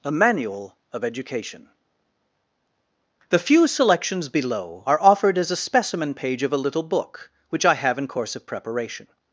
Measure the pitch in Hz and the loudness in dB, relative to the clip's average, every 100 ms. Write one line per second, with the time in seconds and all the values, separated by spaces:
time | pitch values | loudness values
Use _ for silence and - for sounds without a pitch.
0 | 143 147 226 202 110 98 98 _ _ 117 | -4 2 2 2 -4 -8 -12 _ _ -6
1 | 117 117 127 123 - - - _ _ _ | -6 -6 -8 -8 -10 -18 -20 _ _ _
2 | _ _ _ _ _ _ _ _ _ _ | _ _ _ _ _ _ _ _ _ _
3 | _ _ _ 175 - 311 330 - 240 170 | _ _ _ 0 4 4 4 4 4 4
4 | - 185 143 156 127 110 87 85 117 156 | 0 -6 -2 -2 -2 -4 -6 -8 0 6
5 | 196 202 202 185 170 180 - 254 214 175 | 6 6 2 2 -2 -4 0 -2 0 -4
6 | 151 131 131 127 135 143 135 160 160 175 | -4 -4 -4 -2 -2 0 -2 -4 -2 -2
7 | - - - _ _ 160 180 139 131 123 | -2 -14 -20 _ _ 2 2 4 0 -2
8 | 139 127 107 - - 104 113 120 113 - | -4 -6 -6 -10 -10 -10 -6 -6 -6 -12
9 | 104 _ _ | -18 _ _